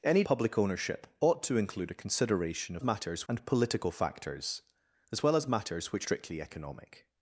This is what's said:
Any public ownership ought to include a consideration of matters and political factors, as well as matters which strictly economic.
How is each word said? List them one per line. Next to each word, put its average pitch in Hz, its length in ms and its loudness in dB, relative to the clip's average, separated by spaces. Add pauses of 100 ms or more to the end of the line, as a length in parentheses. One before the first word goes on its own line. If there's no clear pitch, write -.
Any 180 200 6
public 120 340 2
ownership 95 480 0 (140)
ought - 240 4
to 127 120 0
include 95 360 0
a - 100 -12
consideration 90 720 0
of 87 80 -6
matters 107 460 -2
and 120 160 -4
political 117 480 2
factors, - 680 -4 (500)
as 110 100 -2
well 156 140 4
as 151 100 2
matters 104 460 -2
which - 160 -4
strictly 80 400 -2
economic. - 680 -12 (140)